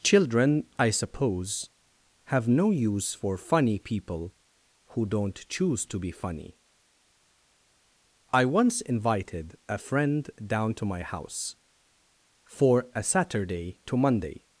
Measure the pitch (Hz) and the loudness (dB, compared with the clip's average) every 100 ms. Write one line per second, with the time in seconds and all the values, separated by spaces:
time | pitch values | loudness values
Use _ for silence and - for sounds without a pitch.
0 | - 202 156 117 135 151 - - 117 - | 6 4 4 4 4 2 -2 0 2 2
1 | - - 135 90 92 - - _ _ _ | -4 -2 -2 0 -4 -8 -10 _ _ _
2 | _ _ - 135 113 127 208 175 110 101 | _ _ -2 0 4 4 4 2 0 0
3 | - - 101 95 - 165 123 101 - 107 | -4 -4 -4 -4 0 2 2 0 -2 -6
4 | - 82 85 _ _ _ _ _ _ - | -4 -8 -8 _ _ _ _ _ _ -4
5 | 107 107 101 - - - 185 127 - 98 | -2 -2 -2 -6 -12 -2 0 0 -4 -6
6 | 87 - 95 78 82 _ _ _ _ _ | -6 -8 -8 -8 -12 _ _ _ _ _
7 | _ _ _ _ _ _ _ _ _ _ | _ _ _ _ _ _ _ _ _ _
8 | _ _ _ 127 127 175 247 - - 120 | _ _ _ 2 4 4 2 0 -2 0
9 | 113 107 - 87 80 - - 104 - 139 | 2 0 -2 -10 -10 -16 -8 -8 -2 0
10 | 143 151 143 - 107 110 110 113 104 90 | 2 0 -4 -14 -4 -2 0 -2 -4 -4
11 | 85 87 - - - - _ _ _ _ | -6 -8 -8 -10 -10 -12 _ _ _ _
12 | _ _ _ _ _ - 135 123 120 110 | _ _ _ _ _ 2 4 4 2 -6
13 | - 190 180 104 92 87 87 - - 123 | 0 0 0 -2 -4 -4 -6 -12 -4 2
14 | 139 117 80 - _ _ | 4 2 -2 -10 _ _